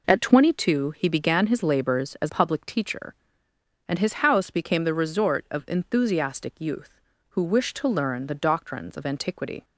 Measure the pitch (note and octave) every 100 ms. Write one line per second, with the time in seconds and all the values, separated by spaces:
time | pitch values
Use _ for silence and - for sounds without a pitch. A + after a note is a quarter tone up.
0 | - G3 - B3+ D#4 - - C#3+ C#3 -
1 | F3 D#3+ D#3+ E3+ G#3 A#3+ D3+ C#3 C3 B2+
2 | C#3 - D3+ - E3 D#3+ - - G3+ -
3 | - _ _ _ _ _ _ _ - F3+
4 | G#3+ - D4 A3 - E3+ - E3+ E3 D#3+
5 | D#3+ E3+ G3+ C#3+ _ D3 - F3+ - B3
6 | A#3+ E3+ C#3 C#3 - _ D#3 C3+ - _
7 | _ _ _ - E3+ A3+ - - C#4 F3+
8 | C#3 B2 C#3 D3+ D#3+ D#3+ - C3 E2 -
9 | C#3+ C#3+ - - D3+ - _